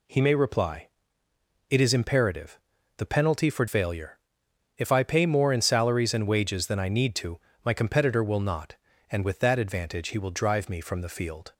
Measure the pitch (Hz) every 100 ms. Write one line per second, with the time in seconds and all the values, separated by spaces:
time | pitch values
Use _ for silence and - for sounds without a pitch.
0 | _ 135 139 147 139 - 87 76 - _
1 | _ _ _ _ _ _ _ 135 131 127
2 | 113 139 110 78 76 - _ _ _ -
3 | 110 - 156 151 156 - 117 107 87 85
4 | 78 - _ _ _ _ _ - 120 131
5 | 131 160 170 147 143 123 - 117 120 120
6 | 113 117 104 107 101 95 - 101 95 107
7 | 131 - 87 82 _ _ 117 113 113 151
8 | 143 117 107 104 101 82 78 - _ _
9 | _ 107 98 - 123 127 104 95 85 87
10 | 82 110 95 87 107 107 - 87 - 92
11 | 87 - 85 78 -